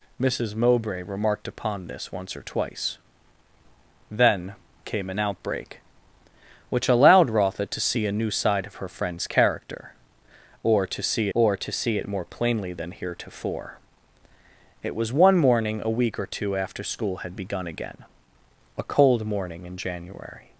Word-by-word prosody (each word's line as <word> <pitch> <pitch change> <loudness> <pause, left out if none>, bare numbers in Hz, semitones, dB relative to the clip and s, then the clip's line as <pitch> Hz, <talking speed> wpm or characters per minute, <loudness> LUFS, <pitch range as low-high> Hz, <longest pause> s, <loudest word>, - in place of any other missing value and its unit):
Missus 120 -4 0
Mowbray 110 -5 +2
remarked 105 +3 -2
upon 100 -5 -5
this - - -9
once 95 +1 -7
or - - -10
twice. - - -3 1.1
Then 105 -4 +3 0.3
came 95 -2 -4
an 95 - -4
outbreak; 100 -3 -4 0.9
which 125 - 0
allowed 140 +5 +8
Rotha 100 -1 +1
to - - -4
see 110 -4 +1
a 100 - -2
new 110 +1 -1
side 100 -2 +1
of - - -16
her 95 - -7
friend's 90 -1 -4
character, - - 0 0.7
or 105 -4 +3
to - - -6
see 110 -3 +1
or 110 -4 +4
to - - -6
see 115 -3 0
it - - -3
more 100 -3 -3
plainly 110 -5 -2
than 85 -1 -7
heretofore. 90 -2 -8 1.0
It - - -5
was 115 +1 -2
one 185 +6 +7
morning 115 -7 +3
a 110 - 0
week 115 0 0
or - - -3
two 100 -2 -3
after 95 +1 -4
school 100 -2 -3
had 90 +1 -9
begun 95 -2 -5
again; 80 - -9 0.7
a - - -3
cold 130 -6 +4
morning 95 -5 -5
in 90 +1 -11
January. 90 0 -9
105 Hz, 155 wpm, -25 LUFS, 95-115 Hz, 1.1 s, allowed